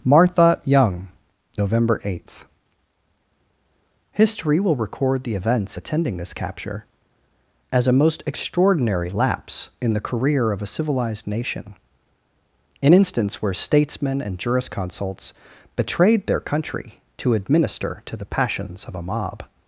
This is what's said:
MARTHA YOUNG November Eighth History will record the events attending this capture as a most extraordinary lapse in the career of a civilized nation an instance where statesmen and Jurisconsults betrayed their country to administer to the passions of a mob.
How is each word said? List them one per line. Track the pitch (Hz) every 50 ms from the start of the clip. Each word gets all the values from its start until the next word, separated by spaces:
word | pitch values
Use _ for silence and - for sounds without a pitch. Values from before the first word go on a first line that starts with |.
| _
MARTHA | 127 139 156 180 175 - - 170 170 170 - _
YOUNG | 135 139 139 127 101 90 87 95 95 _ _ _ _ _ _ _ _ _ -
November | 101 95 110 117 117 113 113 - -
Eighth | 101 92 85 - - - - - _ _ _ _ _ _ _ _ _ _ _ _ _ _ _ _ _ _ _ _ _ _ _ _ _ _ _ _ _ _ _ _ _ _
History | - 220 214 - - - 156 147 175
will | 202 202 151
record | 120 113 - - - 135 131 135 131 131
the | 123 107
events | 95 90 113 123 117 98 - -
attending | 90 - - 151 156 170 131 95
this | 87 87 - -
capture | - 95 90 - - - - 101 104 - _ _ _ _ _ _ _ _ _ _ _ _ _ _ _ _ _ -
as | 127 120
a | 127 123 135
most | 147 160 156 - -
extraordinary | 151 - - - - - 175 180 196 190 156 123 110 98 87 85 87
lapse | 98 101 123 127 - - - - - - - - _ _
in | 123 117 107
the | 107
career | - - 127 113 127 147 151 135 120 113 104
of | 98 107
a |
civilized | - - - 156 156 139 127 120 117 110 - -
nation | 101 104 113 127 - - - - 110 101 _ _ _ _ _ _ _ _ _ _ _ _ _ _ _ _ _ _ _ _ _
an | - 143 170
instance | 190 202 - - 123 104 104 - - -
where | 101 92
statesmen | - - - 151 147 151 143 - - 143 135 135 139
and | - 104 92 90
Jurisconsults | - 120 123 127 123 - - 101 92 90 - - 101 95 95 - - - - _ - - - - - _ _
betrayed | - 117 - - - 175 208 233 214 -
their | - 95 76
country | - - 147 156 151 - - - - - - _ _ _ _
to | - - 127 117
administer | 107 98 - 143 165 147 - - - - 85 87 - _
to | - -
the | 107 107 _
passions | - - 127 113 - - 87 92 90 - -
of | - 92
a | 87 85
mob. | 90 104 113 101 92 - - - _ _ _ _